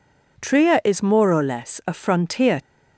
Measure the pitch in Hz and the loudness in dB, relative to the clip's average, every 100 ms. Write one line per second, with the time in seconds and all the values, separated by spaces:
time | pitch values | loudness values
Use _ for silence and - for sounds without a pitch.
0 | _ _ _ _ - 277 330 311 202 190 | _ _ _ _ -2 2 4 2 0 -2
1 | 202 214 202 165 139 120 117 - - 165 | 0 2 2 2 0 -6 -10 -12 -10 -8
2 | - 180 170 - 254 143 _ _ _ | -2 -2 -2 0 0 0 _ _ _